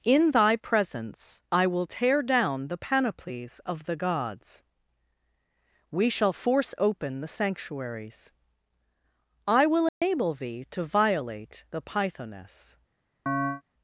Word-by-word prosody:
"In 295 +7 +6
thy 220 -4 +6
presence 190 - -2
I 180 +1 +5
will 180 0 0
tear 255 - +2
down 215 - +1
the 175 - -5
panoplies 195 - -2
of 165 -4 -6
the 170 - -3
Gods; 150 - -4 1.3
we 200 +9 +2
shall 210 -5 +3
force 255 +7 +1
open 160 -10 -1
the 155 - -7
sanctuaries, 130 - -5 1.2
I 250 +8 +6
will 330 +1 +3
enable 330 - 0
thee 125 -3 -9
to 180 - -4
violate 155 - 0
the 160 -1 -6
Pythoness!" 110 - -6
180 Hz, 115 wpm, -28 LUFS, -, 1.3 s, In